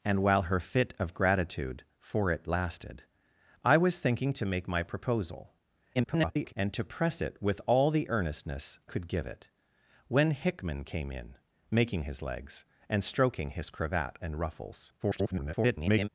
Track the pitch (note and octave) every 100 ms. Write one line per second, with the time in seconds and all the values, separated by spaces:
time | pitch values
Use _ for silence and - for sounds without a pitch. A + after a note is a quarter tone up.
0 | G#2 G2 G2 G2 F2 F#2 - B2+ B2+ -
1 | F2 - F#2 F#2+ E2+ - C2+ B1 - _
2 | - G#2+ F#2+ D#2+ D#2+ F2 F2+ - - -
3 | - _ _ _ _ _ B2 D#3 F3+ F3
4 | B2+ A#2 C3+ C3+ G2+ F#2 F2+ F2 E2+ F#2+
5 | - A#2 F2+ - - _ _ _ _ B2+
6 | A#2+ E3 E3 D3+ - - G2+ - F#2+ -
7 | E3 - D2+ - G2+ G2 - B2+ D3 D3+
8 | - A2 E2 D2+ D2+ C#2+ - - - G#2
9 | F2 F2 C2+ A1 - _ _ _ _ _
10 | _ B2 D#3 C#3+ F#3 - E2+ C#2+ C#2+ E2+
11 | C#2 C2 A#1+ - _ _ _ A2+ A#2 F2+
12 | D2 C2+ C#2 B1 C2+ - - _ _ G#2+
13 | - - B2+ - C#2+ - - - D#2+ F2
14 | C2+ - E2+ D2+ D#2+ - G1+ - - _
15 | G#2 - G2 F#2 D2 G2 A#2+ A2+ E2 G#2+
16 | G#2